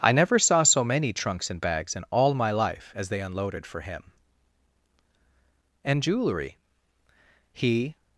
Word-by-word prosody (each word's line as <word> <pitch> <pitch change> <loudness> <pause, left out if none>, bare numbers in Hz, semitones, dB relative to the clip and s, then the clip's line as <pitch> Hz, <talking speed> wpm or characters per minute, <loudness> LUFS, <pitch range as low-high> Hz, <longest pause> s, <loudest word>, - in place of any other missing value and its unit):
I 115 - +6
never 175 - +5
saw 170 -5 +6
so 135 -3 +7
many 125 0 -1
trunks 95 -1 -4
and 85 -2 -10
bags - - -3
in - - -10
all 135 +4 +2
my 120 -5 -1
life 110 +1 -3
as 95 -3 -7
they 100 - -4
unloaded 95 0 -7
for - - -11
him. - - -13 1.7
And 140 +1 0
jewelry! 170 - -2 0.9
He 125 +5 -2
120 Hz, 145 wpm, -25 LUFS, 100-145 Hz, 1.7 s, so